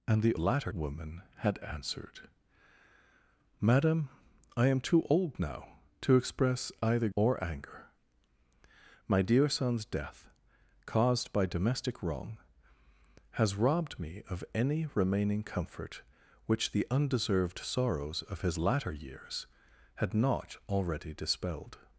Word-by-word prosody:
And 110 -1 +3
the 115 0 +4
latter 140 +3 +1
woman 80 0 -7
had - - 0
answered. 70 -2 -8 1.3
"Madam, 140 +6 +4 0.5
I 120 +2 +6
am 135 -1 +3
too 165 +5 +4
old 160 - +1
now 75 -9 -6 0.2
to 130 - +7
express 130 0 +1
either 115 0 +3
or 110 +1 +3
anger. 80 -6 -7 1.2
My 95 0 +5
dear 125 +9 +5
son's 125 -6 0
death, - - -7 0.6
caused 120 +2 +2
by 100 -2 +3
domestic 115 +8 -1
wrong, 85 +6 -5 0.9
has 105 -3 +2
robbed 145 - +1
me 85 +5 -9
of 90 -2 -6
any 150 +7 +1
remaining 105 +2 +1
comfort - - -7 0.4
which 110 +1 +1
the 105 - +1
undeserved 115 -10 +1
sorrows 80 - -1
of 95 - -9
his 90 -2 0
latter 125 +12 +1
years 70 -3 -8 0.5
had - - -2
not 125 +4 +1
already 85 -6 -2
dispelled. - - -3
110 Hz, 120 wpm, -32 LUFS, 90-130 Hz, 1.3 s, to